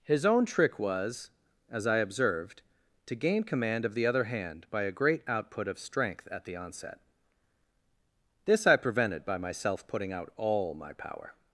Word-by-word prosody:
His 150 0 +2
own 235 +4 +6
trick 230 - +3
was, 100 +4 -3 0.4
as - - -5
I 110 -1 +4
observed, 95 -5 -1 0.4
to - - -5
gain 175 - +1
command 115 - -1
of 115 -3 -2
the 120 0 +1
other 125 +1 +3
hand 90 -8 -7
by 105 -2 -2
a 100 -1 -2
great 150 - +2
output 110 -3 -3
of - - -5
strength - - -3
at - - -9
the 90 - -9
onset. 90 0 -11 1.4
This 215 +2 +4
I - - +11
prevented 120 -4 0
by 95 - -3
myself 90 -2 -4
putting 95 -1 -5
out 90 -2 -8
all 105 -5 0
my 75 -1 -13
power. - - -12
110 Hz, 170 wpm, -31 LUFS, 95-125 Hz, 1.4 s, I